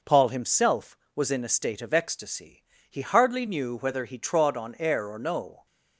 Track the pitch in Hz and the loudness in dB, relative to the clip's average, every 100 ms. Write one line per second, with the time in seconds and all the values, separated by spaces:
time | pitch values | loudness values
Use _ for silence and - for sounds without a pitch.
0 | - 147 127 127 120 - 226 120 - - | 6 6 6 0 -2 2 2 2 -4 -20
1 | _ - 139 135 120 - 127 104 117 156 | _ -4 -2 -2 -2 -2 -2 -6 0 0
2 | 165 - - - 87 _ _ _ _ - | 0 -10 -10 -12 -14 _ _ _ _ -10
3 | - 208 254 247 233 165 123 120 131 131 | 2 4 4 0 -4 -4 -4 -2 -4 -4
4 | 120 127 - 170 147 127 113 117 160 131 | -6 -8 -2 2 2 0 -10 -4 -2 0
5 | 104 107 143 165 90 - _ _ _ | -2 -6 -4 -4 -6 -16 _ _ _